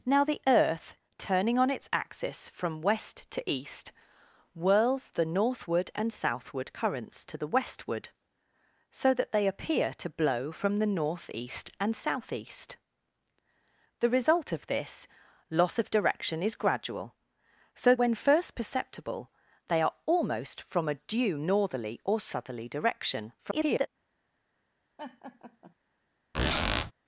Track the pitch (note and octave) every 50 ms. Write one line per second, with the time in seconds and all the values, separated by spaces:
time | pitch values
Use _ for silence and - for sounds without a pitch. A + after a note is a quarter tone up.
0 | _ B3 C#4 C#4+ C#4+ C#4 D4 - _ C4+ B3+ G#3 D3+ C#3 E3 E3 - - - _
1 | _ _ _ - - - F#3+ F#3 G3 A3+ A#3+ B3 B3+ C4 C#4 - - - - D#3+
2 | - _ - - - - - - - - _ - - E3+ D#3+ D#3 D#3 G3 A3 G3+
3 | - - - - - _ - - - - D3 C3 C#3+ - - - - - _ _
4 | _ _ _ _ - _ _ _ _ _ _ E3 E3 F#3+ G3 G#3 A3+ B3 C4+ C4
5 | - - _ - E3 D#3+ E3 F#3 G#3+ B3 B3+ - - - E3+ F3 F3+ - _ -
6 | A3 A3+ - - - C#3 A#2+ B2+ - - - C3 C3 - - - - G#3 D3+ B2+
7 | A2+ - - - - - - - D3+ D#3 F#3+ C4 B3 - - - - - A#2 A2
8 | - - _ _ _ _ _ _ _ _ _ _ _ _ _ _ _ _ - -
9 | - C4 C4 B3 - - - G#3+ G#3 G3 F#3+ - - - D#4+ C4 C#3+ A#2 C#3+ -
10 | - E3+ - - D#3+ D3 B2+ A#2+ C3 D3+ D#3+ - - G3+ G3+ G#3 G#3+ G#3 G3+ F3+
11 | D3+ D3+ F3 E3+ - - - A2 B2 B2 - - - - - _ G3 A3+ A3 -
12 | - D4+ D4 C4 - - - A2 A2 - - - - - - _ _ _ _ _
13 | _ _ _ _ _ _ _ _ _ _ _ _ _ _ _ _ _ _ _ _
14 | A#3 A#3 A#3 C4 B3 D4+ E4 F4 - - E3+ D3 - - A#2 A2 C#3 - - -
15 | - _ - - - - _ _ _ _ E3 D#3+ F3 F3+ - - G#3 - - G#3+
16 | F#3 D#3 - - - - D#3+ D#3+ F3 A3+ A3 _ - F#3+ C3 A#2 - - G#2+ F#2+
17 | F#2+ A#2+ _ _ _ _ _ _ _ _ _ _ _ _ _ - - B3 B3+ -
18 | A#3+ A#3+ A#3 - - C#4 C#4+ E4 F4+ - _ - A3+ - - B3+ - _ - -
19 | - A#2+ G2 F#2 B2 _ _ _ _ _ _ _ _ - F3 D#3+ D#3+ - - _
20 | _ - E4+ F4+ C#4 E3 A#2+ A2 C#3 - - - - _ - F3+ D#3+ D3 D3 -
21 | _ - G#3+ A#3 B3+ G#3+ D#3+ C#3+ D3 E3+ G3 G#3 G3+ F#3 - B2 A2 G#2+ A#2+ -
22 | _ - G#3+ G#3+ - - - C3 - - B2 A#2 A#2 A#2 - D3 E3 E3+ - _
23 | - - - A#2 G#2+ A2+ _ _ _ - - D4+ D#4 D4+ A#3 - C#4 - _ _
24 | _ _ _ _ _ _ _ _ _ _ _ _ _ _ _ _ _ _ _ -
25 | D4+ C4 - _ - B3+ _ _ - A#3 _ _ - - _ _ _ _ _ _
26 | _ _ _ _ _ _ _ - - D#2 - D2+ - G1+ G#1 B1 - - _ _
27 | _